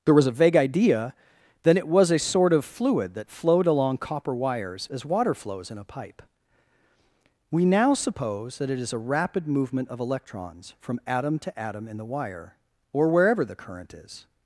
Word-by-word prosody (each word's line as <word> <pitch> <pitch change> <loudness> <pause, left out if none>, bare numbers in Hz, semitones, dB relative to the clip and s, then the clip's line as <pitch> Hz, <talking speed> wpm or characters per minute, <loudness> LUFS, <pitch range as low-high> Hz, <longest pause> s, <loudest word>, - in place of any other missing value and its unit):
There 155 - +7
was 150 -2 +7
a - - +1
vague 165 +8 +4
idea 135 - +3 0.5
then 165 +2 +6
it 180 - -3
was 185 +2 +5
a 165 -2 +3
sort 180 +2 +3
of 155 -3 +3
fluid 235 - -2
that 105 +2 -11
flowed 170 +2 +2
along 135 -4 +2
copper 145 -2 -6
wires 115 -7 -5
as 130 -1 -9
water 210 +9 0
flows 95 -3 -11
in 110 - -13
a 100 - -14
pipe. - - -15 1.3
We 165 +3 +2
now 210 +9 +5
suppose 115 - -5
that 140 -2 -5
it 135 -1 -3
is 125 -1 -6
a - - -3
rapid 155 - -3
movement 130 -3 -2
of 125 - -11
electrons 95 -9 -8
from 125 -1 -7
atom 135 +5 -2
to 185 -1 -11
atom 110 0 -8
in 110 -1 -12
the 110 - -11
wire 120 -7 -9 0.4
or 155 +3 +3
wherever 180 +8 +4
the - - -14
current 90 -3 -16
is. - - -18
135 Hz, 190 wpm, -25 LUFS, 115-165 Hz, 1.3 s, There